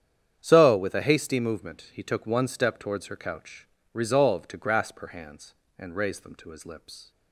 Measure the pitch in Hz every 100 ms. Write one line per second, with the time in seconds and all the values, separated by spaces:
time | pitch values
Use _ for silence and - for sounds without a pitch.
0 | _ _ _ _ - 165 147 104 92 98
1 | 107 151 - 131 117 107 85 78 - -
2 | - 113 - 120 127 - 120 - 104 101
3 | - 101 95 85 - - _ _ _ 113
4 | 113 131 135 90 - 85 107 110 - -
5 | - 90 78 73 - _ _ - 92 87
6 | 104 87 - - 87 80 82 80 - -
7 | - _ _